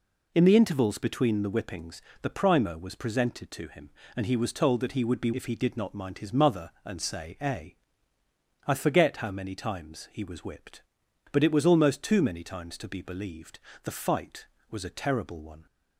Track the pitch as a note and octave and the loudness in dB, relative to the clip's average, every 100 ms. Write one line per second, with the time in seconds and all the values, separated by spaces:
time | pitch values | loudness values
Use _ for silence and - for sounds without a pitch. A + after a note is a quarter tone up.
0 | _ _ _ E3+ F3+ G#3+ A3+ C#3 A2 - | _ _ _ 6 8 8 6 4 2 2
1 | A#2 - B2 G#2+ G2+ A2 - F2 E2 - | -4 0 0 2 0 -2 -4 -12 -12 -16
2 | - - B2+ - G3 E3 G2 D#2+ F#2 - | -20 -10 -10 0 4 4 2 -4 -12 -8
3 | A#2+ A2 A#2+ - - - E2 - D2 _ | -4 0 -2 -4 -16 -12 -12 -12 -20 _
4 | - - A2 B2 A#2 - D3 B2 A#2+ C3+ | -12 -6 -2 0 -2 0 2 2 0 -2
5 | A#2 B2 A#2 B2 - A2+ B2 - G2 G#2 | 0 0 -2 -4 -6 -4 -4 -4 -8 -8
6 | F#2+ G2+ G#2 B2 D3+ F#2+ E2 _ A2 F2 | -10 -10 -4 2 2 2 -12 _ -12 -8
7 | - E2+ D#2+ F2 C#3+ A2 D#2+ _ _ _ | -8 -8 -12 -8 -6 -6 -10 _ _ _
8 | _ _ _ _ _ _ - C3+ D#3 D#3+ | _ _ _ _ _ _ -4 0 2 4
9 | D#3+ - A2 F#2+ F#2+ F#2+ A#2 F#2 D#2 D#2+ | 4 0 -8 -6 -8 -6 -6 -6 -10 -18
10 | - - F#2+ E2+ G2 D2+ - - _ _ | -14 -10 -10 -10 -12 -12 -18 -20 _ _
11 | _ _ _ C#3+ D#3 D3+ D3+ E3+ D3 - | _ _ _ 2 4 4 6 6 6 2
12 | - G#3+ B2+ E2+ E2+ F#2 E2+ - - F#2+ | 2 4 4 -2 -10 -10 -10 -12 -10 -10
13 | E2+ F#2 F2+ D#2+ D#2+ - - - - - | -8 -8 -8 -10 -16 -20 -20 -12 -10 -4
14 | - B2+ D#2+ - - _ _ A2 F2+ - | -2 -2 -4 -18 -20 _ _ -10 -10 -6
15 | C#3+ B2+ F2+ E2+ D#2 D#2 D#2+ _ _ | -2 -2 -4 -12 -14 -18 -20 _ _